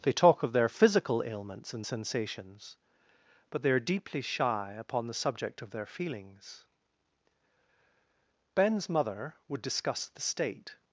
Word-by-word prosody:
They - - +4
talk 175 -4 +8
of 115 - -1
their 120 -2 +5
physical 200 - +5
ailments 100 -2 -9
and 110 -3 -7
sensations, 110 -4 -6 0.7
but - - -4
they 140 - +4
are 130 0 +5
deeply 180 - -2
shy 115 -6 -1
upon 120 +1 -3
the 115 - -8
subject 125 -2 -3
of 115 - -12
their 105 -1 -7
feelings. 100 - -9 1.9
Ben's 200 0 +3
mother 110 - -1
would - - -6
discuss - - -1
the - - -14
state - - -3
120 Hz, 135 wpm, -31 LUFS, 105-155 Hz, 1.9 s, talk